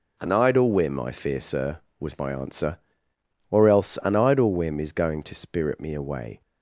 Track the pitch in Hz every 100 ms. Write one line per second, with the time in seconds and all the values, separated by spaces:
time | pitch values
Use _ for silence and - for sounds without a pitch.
0 | _ _ 78 101 127 127 123 98 78 67
1 | 62 - 73 67 - 71 69 78 _ _
2 | 80 - 69 67 67 - 76 87 _ _
3 | _ _ _ _ _ 104 110 101 95 -
4 | 101 104 123 139 113 90 82 76 76 -
5 | 82 78 - - - 87 76 - 78 73
6 | 69 67 57 50 _ _